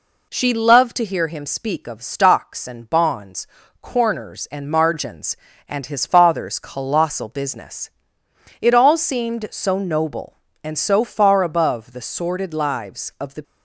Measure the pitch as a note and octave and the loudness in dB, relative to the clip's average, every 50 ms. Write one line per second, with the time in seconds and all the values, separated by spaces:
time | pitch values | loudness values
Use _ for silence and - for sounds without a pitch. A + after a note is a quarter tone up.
0 | _ _ _ _ _ _ - - - B3 A#3+ A3+ A3 A3+ A#3 B3 B3+ A#3 - - | _ _ _ _ _ _ -6 -2 0 0 0 2 4 8 8 8 6 4 -2 -6
1 | A#3 F3 G3 F3 E3 D3+ E3 D3+ D3 - - - - A3+ F#3 - _ A#2+ A#2 G#2+ | -6 -2 0 -2 -2 -2 -2 -8 -8 -8 -10 -6 -4 -4 -6 -4 _ -12 -12 -12
2 | - - - - F#3+ F#3 E3+ A#2 - _ - - - C3 A#2+ A#2 A#2 _ D#3+ E3 | -12 -14 0 4 6 6 6 4 0 _ -14 -12 -12 -12 -12 -14 -6 _ 2 2
3 | E3+ D#3 C3 G#2+ G2+ G2 F#2+ - - _ _ - _ _ _ _ - - - B3 | 2 2 0 -4 -10 -12 -14 -14 -14 _ _ -20 _ _ _ _ -20 -4 0 0
4 | A#3 A3 F3+ C3 A2+ F#2 F2 - - _ - C#3+ C#3+ C#3+ D#3 D#3+ D#3+ E3 E3+ D3+ | 0 0 0 -4 -8 -12 -12 -14 -12 _ -10 -8 -6 0 2 2 2 2 2 -2
5 | - A#2+ F#2 D2+ - - - _ _ _ _ _ _ - - C#3+ C3+ - D3+ C3 | -8 -10 -10 -10 -10 -10 -10 _ _ _ _ _ _ -8 -8 -8 -6 -6 -6 -6
6 | - - - F3 F3 E3+ D#3 C3 G2+ G2 - - - - - C#3 C3+ C3+ C#3+ D#3 | -4 4 6 6 8 6 4 0 -6 -6 -8 -10 -12 -10 -8 -8 -4 0 2 2
7 | D#3+ D3 - - A#2+ G#2 _ C#3 C#3 C3 - A2+ D#2 - - - - - _ _ | 2 2 -2 -8 -8 -8 _ -6 -6 -6 -8 -12 -16 -16 -14 -16 -16 -16 _ _
8 | _ _ _ _ _ _ _ _ _ - - _ - A#3 A#3+ A#3+ B3+ C#4+ D#4+ D#4+ | _ _ _ _ _ _ _ _ _ -20 -14 _ 2 4 6 6 6 6 4 2
9 | - - C#4 B3 A#3 A#3 A#3 A#3 G#3 - - - - G3+ F#3 G3 G3 F3+ D#3+ D#3 | -2 -4 -4 -4 -4 -4 -6 -6 -8 -10 -10 -4 -2 -2 0 0 -2 -2 0 0
10 | D#3+ D3+ C3+ A2 - - _ _ _ _ _ _ - D#3 D#3 - - - G3 G#3 | -2 -2 -4 -8 -10 -10 _ _ _ _ _ _ -10 -8 -6 -6 0 2 2 2
11 | A#3+ - - - G#3 G3 G3 G3 F#3 E3 D3+ F3 E3 D3 B2+ A#2 A2+ - - B2+ | 2 0 0 2 4 4 6 4 2 0 0 0 0 0 0 -4 -8 -12 -14 -14
12 | - - - - F3 F3 F3+ F3+ F#3+ F3+ D#3 D#3 D3+ D3 C3+ A#2+ G#2+ G2 - - | -12 -10 -8 -6 -4 -4 -2 -4 -6 -6 -4 -2 -2 -2 -2 -4 -6 -10 -12 -12
13 | - - _ _ C#3+ C#3 _ - C#3 _ _ _ | -12 -12 _ _ -10 -10 _ -14 -14 _ _ _